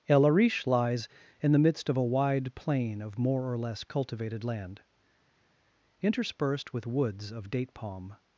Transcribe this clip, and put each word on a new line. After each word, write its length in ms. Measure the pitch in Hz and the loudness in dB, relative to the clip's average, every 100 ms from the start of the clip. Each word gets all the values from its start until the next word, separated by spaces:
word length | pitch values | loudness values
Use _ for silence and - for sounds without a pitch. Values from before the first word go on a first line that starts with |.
| - | 4
El 160 | 139 | 6
Arish 400 | 147 165 233 - | 6 6 4 2
lies 420 | 127 123 120 123 110 - - _ | 0 2 2 -2 -6 -16 -20 _
in 100 | 147 | 4
the 80 | 147 | 6
midst 300 | 156 156 - | 6 2 -2
of 80 | 131 | 0
a 60 | |
wide 520 | 123 131 139 139 131 | 2 2 2 0 -4
plain 480 | - - 139 117 104 | -6 -2 0 0 -4
of 160 | 107 104 | -8 -2
more 340 | 127 135 127 | 0 0 -2
or 60 | 120 | -4
less 260 | 117 110 | -4 -6
cultivated 600 | - 143 131 110 110 110 | -6 -4 -4 -6 -6 -4
land, 380 | 117 113 92 98 _ _ _ _ _ _ _ _ _ _ _ _ | -4 -6 -8 -14 _ _ _ _ _ _ _ _ _ _ _ _
interspersed 720 | 196 220 220 - 143 139 - | -2 0 -4 -2 -2 -2 -6
with 120 | 123 | -8
woods 460 | 117 127 123 98 104 | -4 -2 -2 -4 -10
of 180 | 113 98 | -12 -6
date 240 | 127 127 | -4 -4
palm. 440 | - 107 95 95 107 _ | -8 -10 -10 -14 -16 _